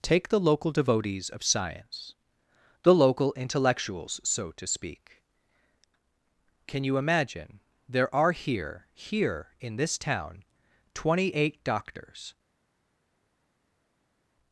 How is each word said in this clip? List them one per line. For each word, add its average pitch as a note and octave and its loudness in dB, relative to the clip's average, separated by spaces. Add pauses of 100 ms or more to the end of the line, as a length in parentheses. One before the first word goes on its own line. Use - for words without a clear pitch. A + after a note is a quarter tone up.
Take F3 2
the G#3+ 4
local D#3 2
devotees A2 0
of - -12
science, - -4 (680)
the F3+ 8
local C3+ 4
intellectuals, B2+ -2
so F2+ -4
to - -14
speak. - -8 (1400)
Can C#3 -4
you C3+ 0
imagine C3+ -2 (280)
there B2+ 0
are D#3 4
here F2+ -4
here C3 -4
in A2+ -10
this C#3 -2
town F2+ -6 (520)
twenty F3 0
eight D3+ 0
doctors - -6 (2250)